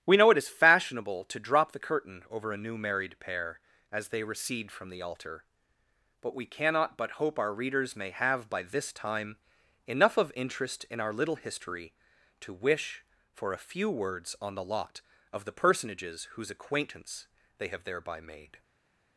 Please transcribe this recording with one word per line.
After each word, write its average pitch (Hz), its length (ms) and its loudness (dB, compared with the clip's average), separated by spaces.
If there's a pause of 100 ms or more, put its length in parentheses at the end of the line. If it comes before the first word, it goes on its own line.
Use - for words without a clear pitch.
WE 190 120 10
know 214 140 10
it 202 60 8
is 139 120 0
fashionable 120 760 6
to - 140 -10
drop 135 340 4
the 139 60 -10
curtain 95 500 -4
over 110 220 -6
a 104 60 -4
new 113 180 -6
married 101 440 -2
pair 87 400 -6 (320)
as 104 160 -4
they 113 160 -4
recede 110 480 -6
from - 180 -14
the 90 120 -10
altar, 80 440 -10 (760)
but 120 120 -4
we 123 120 -6
cannot 160 520 0
but - 240 -4
hope 151 160 2
our 104 160 0
readers 131 420 -2
may 98 140 -6
have 123 400 0
by 92 140 -2
this 113 280 -4
time 107 460 -4 (480)
enough 147 320 4
of 165 180 2
interest 127 500 -6
in 117 140 -6
our 107 140 -2
little 151 220 0
history 87 580 -10 (460)
to - 120 -14
wish 123 540 0 (260)
for - 220 -4
a - 120 -8
few 202 260 -2
words 95 500 -4
on 101 140 -6
the 95 80 -6
lot 98 380 -4 (300)
of 101 140 -6
the - 80 -6
personages 98 760 0
whose 107 180 -8
acquaintance - 800 -6 (320)
they 104 80 -4
have 87 160 -8
thereby 85 360 -8
made. 78 380 -18 (600)